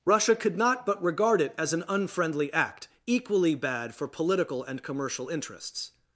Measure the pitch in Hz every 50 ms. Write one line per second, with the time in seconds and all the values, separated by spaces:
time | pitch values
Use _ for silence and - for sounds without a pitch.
0 | _ 175 208 214 - 233 226 226 - 220 170 180 226 247 254 254 - 202 202 -
1 | 170 175 160 165 208 226 226 180 151 127 - - 160 156 160 165 175 - 196 202
2 | 196 175 - 180 170 160 151 147 147 139 - 160 139 110 - - - - _ _
3 | _ - 240 247 247 - 208 196 175 165 156 131 139 135 127 120 120 117 - -
4 | 147 135 - - 160 175 190 185 165 - 147 127 131 135 131 131 - - 135 139
5 | 139 127 - - 127 147 170 151 120 - 104 82 - - - - - - _ _
6 | _ _ _